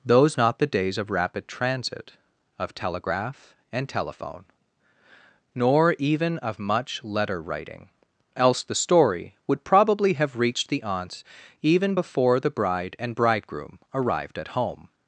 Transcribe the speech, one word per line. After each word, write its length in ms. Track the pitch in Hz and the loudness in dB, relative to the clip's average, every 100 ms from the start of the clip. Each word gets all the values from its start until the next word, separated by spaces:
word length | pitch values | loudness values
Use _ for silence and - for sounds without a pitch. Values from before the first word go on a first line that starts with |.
Those 340 | 120 123 151 - | 6 6 6 4
not 220 | 117 - | 2 2
the 80 | - | 0
days 300 | 104 95 98 | 0 -2 -4
of 140 | 101 | -2
rapid 360 | 92 90 101 - | -2 -2 -4 -12
transit, 640 | - 127 131 - - - _ _ _ _ - | -6 -4 -4 -6 -10 -16 _ _ _ _ -8
of 160 | 92 | -8
telegraph 800 | - 95 87 85 90 113 139 - _ _ | -6 -6 -4 -4 -4 -6 -10 -20 _ _
and 160 | 120 135 | -8 -4
telephone, 580 | 107 76 - 76 85 98 _ _ _ _ _ _ - _ _ _ | -4 -6 -8 -12 -12 -20 _ _ _ _ _ _ -20 _ _ _
nor 400 | 123 123 147 165 | 0 2 4 4
even 440 | - 143 151 165 165 | 2 0 0 -2 -4
of 200 | 117 107 | -6 -6
much 440 | 101 110 131 - | -2 -2 -2 -12
letter 380 | 110 104 104 90 | -4 -2 -2 -4
writing, 480 | 82 76 - 50 - _ _ _ _ | -6 -8 -8 -16 -20 _ _ _ _
else 280 | - 127 123 | 2 2 2
the 120 | - | -4
story 600 | 110 - 175 127 87 95 _ - | -6 2 4 4 0 -8 _ -4
would 160 | 139 | -4
probably 500 | - 190 214 208 196 | 4 4 4 2 0
have 240 | 147 151 120 | 0 -2 0
reached 320 | 120 123 - | 0 0 -4
the 140 | 139 | -6
aunts 400 | 110 92 90 - - - - _ | -4 -6 -6 -14 -20 -20 -20 _
even 340 | 151 175 196 | 2 4 2
before 460 | 185 170 - 127 127 | -2 -2 0 2 2
the 120 | 147 | 0
bride 440 | 127 98 90 92 - | -2 -2 -2 -6 -8
and 160 | 120 | -8
bridegroom 640 | 117 117 110 - 76 71 - _ | 0 2 2 -4 -12 -12 -18 _
arrived 440 | 135 120 80 71 - | -2 0 -2 -4 -10
at 120 | 80 | -6
home. 400 | 127 113 73 87 _ | -4 -4 -6 -18 _